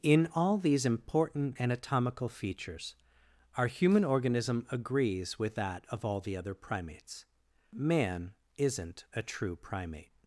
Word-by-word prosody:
In 155 +2 +7
all 180 +5 +4
these 145 -8 +4
important 140 +3 +1
anatomical 125 0 0
features 100 - -7 0.6
our 125 - +3
human 180 - +6
organism 125 -4 +2
agrees 120 -8 0
with 110 0 -3
that 95 -5 -4
of 120 -1 -7
all 100 -2 -1
the 95 0 -5
other 95 +2 -6
primates: 90 -5 -8 0.5
man 115 - +1 0.2
isn't 120 -12 -1
a - - -2
true 85 - -5
primate. 85 -4 -9
120 Hz, 130 wpm, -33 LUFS, 95-140 Hz, 0.6 s, In